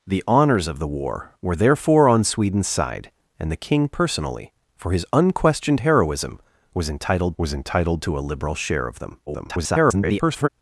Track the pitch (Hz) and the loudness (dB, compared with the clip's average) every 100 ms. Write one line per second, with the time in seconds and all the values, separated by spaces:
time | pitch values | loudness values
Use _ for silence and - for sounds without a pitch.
0 | - 95 - 123 151 113 80 71 76 71 | -2 -4 2 4 4 2 0 -6 -6 -4
1 | 67 50 - _ 92 85 113 147 - 156 | -6 -8 -12 _ -4 2 2 2 4 6
2 | 139 113 107 - 101 101 92 - 67 50 | 6 6 2 0 0 0 0 -2 -4 -6
3 | - _ _ _ 80 80 - 147 147 - | -14 _ _ _ -6 -6 0 0 2 -2
4 | 170 - 71 60 53 _ _ _ 87 90 | -2 -2 -6 -8 -12 _ _ _ -2 -2
5 | 82 135 185 - 165 147 - 139 139 147 | 2 2 2 4 0 2 0 0 4 2
6 | 80 71 67 - _ _ _ 90 78 73 | 2 -2 -6 -10 _ _ _ -4 -4 -4
7 | - 92 87 82 82 71 - 90 82 85 | -2 0 0 0 -4 -4 -2 0 0 0
8 | - 71 71 71 73 76 - 76 60 - | -2 -4 -4 -4 -4 -6 -4 -2 -4 -8
9 | - - - 73 - 90 78 127 151 98 | -14 -14 -12 -12 -6 -6 -2 2 4 2
10 | 101 101 165 - 147 _ | 0 0 0 0 -4 _